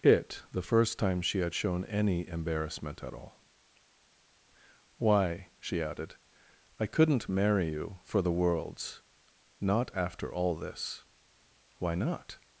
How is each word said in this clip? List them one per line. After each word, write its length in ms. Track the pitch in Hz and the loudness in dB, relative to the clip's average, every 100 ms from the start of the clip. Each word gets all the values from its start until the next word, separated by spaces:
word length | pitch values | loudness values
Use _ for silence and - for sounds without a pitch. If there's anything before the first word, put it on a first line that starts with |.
It 400 | 147 98 - - - | 8 6 4 -14 -6
the 100 | 92 | -6
first 340 | - 113 117 - | 2 4 4 0
time 240 | 98 90 | 0 0
she 180 | 87 95 | 0 0
had 140 | 87 | -2
shown 320 | - 101 90 | -2 -2 -2
any 420 | - 104 104 87 87 | -2 0 2 2 -2
embarrassment 760 | 85 82 80 78 - 78 71 | -4 -2 -2 -4 -6 -10 -8
at 100 | 64 | -10
all. 300 | 58 - - _ _ _ _ _ _ _ _ _ _ _ - - - _ _ | -12 -16 -20 _ _ _ _ _ _ _ _ _ _ _ -20 -20 -20 _ _
'Why,' 520 | 110 104 92 87 92 _ | 4 4 2 -2 -10 _
she 220 | - 85 | -4 -2
added, 340 | 78 78 80 - _ _ - _ _ - | -2 -6 -10 -12 _ _ -20 _ _ -6
'I 80 | 110 | -2
couldn't 420 | - 156 131 - | 2 4 4 0
marry 400 | 95 104 104 82 | 0 2 2 2
you 300 | 76 82 95 | -2 -6 -10
for 200 | - 104 | -2 0
the 100 | 87 | 2
worlds.' 680 | 85 87 82 80 - - - _ _ _ _ _ _ | 2 2 2 -4 -10 -12 -14 _ _ _ _ _ _
'Not 360 | 98 107 127 | 0 0 0
after 380 | 95 87 - 64 | -4 -4 -4 -6
all 220 | 85 90 | -2 0
this! 480 | 82 85 - - - _ _ _ _ _ _ _ _ | 0 -6 -8 -10 -12 _ _ _ _ _ _ _ _
Why 160 | 87 | -2
not? 460 | 85 131 - - - _ _ | 0 0 -4 -10 -20 _ _